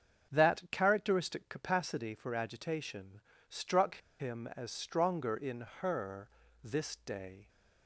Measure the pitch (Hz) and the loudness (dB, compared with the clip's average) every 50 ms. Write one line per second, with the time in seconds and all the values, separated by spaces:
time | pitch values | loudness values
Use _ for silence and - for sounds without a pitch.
0 | _ _ _ _ _ _ 135 147 156 165 170 - - - - - 190 196 208 214 | _ _ _ _ _ _ 6 8 8 8 8 2 -6 -8 0 4 6 6 6 4
1 | - - 190 180 160 - - - - _ - 143 - - 185 185 165 - - 135 | 4 2 2 2 2 -2 -6 -8 -8 _ -14 -12 -2 0 0 0 2 -2 -4 -4
2 | 117 110 110 - - 131 117 117 113 107 113 110 - 165 160 156 143 - - 101 | -4 -4 -8 -6 -6 -4 -2 -2 -2 -2 -6 -8 -4 -4 -4 -4 -4 -8 -10 -10
3 | 95 95 95 104 _ _ _ _ _ _ - - - - 180 180 196 - - - | -12 -12 -18 -20 _ _ _ _ _ _ -12 -12 -6 2 4 4 4 4 0 -16
4 | _ _ _ _ 143 127 117 117 117 120 - - 123 110 - - - - - 165 | _ _ _ _ -6 -6 -4 -6 -8 -8 -8 -8 -8 -8 -8 -10 -10 -4 0 2
5 | 165 185 180 165 135 117 110 - 147 135 120 120 113 - - - - 185 170 131 | 2 2 2 0 0 -2 -2 -2 -2 -6 -6 -6 -10 -12 -10 -4 -2 -2 -2 -2
6 | 98 98 98 98 101 - _ _ _ _ _ _ - 113 110 151 151 - - _ | -2 -4 -8 -10 -12 -16 _ _ _ _ _ _ -10 -2 -2 -2 -2 -2 -10 _
7 | _ - 107 98 95 92 95 98 107 _ _ _ _ _ _ _ _ | _ -6 -6 -6 -6 -10 -12 -16 -20 _ _ _ _ _ _ _ _